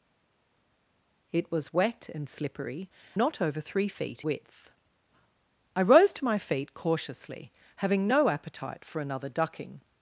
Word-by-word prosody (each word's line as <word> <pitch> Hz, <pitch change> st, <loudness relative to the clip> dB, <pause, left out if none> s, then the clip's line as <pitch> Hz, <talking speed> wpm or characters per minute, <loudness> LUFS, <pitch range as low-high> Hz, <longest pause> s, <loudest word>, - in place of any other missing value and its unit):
It 170 Hz, +1 st, -1 dB
was 155 Hz, -5 st, -3 dB
wet 210 Hz, +7 st, +1 dB
and 150 Hz, -3 st, -7 dB
slippery 145 Hz, +5 st, -7 dB, 0.3 s
not 250 Hz, +7 st, +1 dB
over 155 Hz, -3 st, -1 dB
three 195 Hz, +6 st, -1 dB
feet 200 Hz, -, -7 dB
width; -, -, -6 dB, 1.1 s
I 190 Hz, -, +4 dB
rose 315 Hz, -, +9 dB
to -, -, -6 dB
my 220 Hz, -4 st, +2 dB
feet 140 Hz, -7 st, -4 dB
cautiously, 165 Hz, -1 st, -4 dB, 0.2 s
having 195 Hz, 0 st, +1 dB
no 275 Hz, +1 st, +6 dB
appetite 155 Hz, +2 st, -7 dB
for 155 Hz, -, -6 dB
another 140 Hz, -1 st, -5 dB
ducking. 130 Hz, -, -4 dB
170 Hz, 130 wpm, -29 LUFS, 145-205 Hz, 1.1 s, rose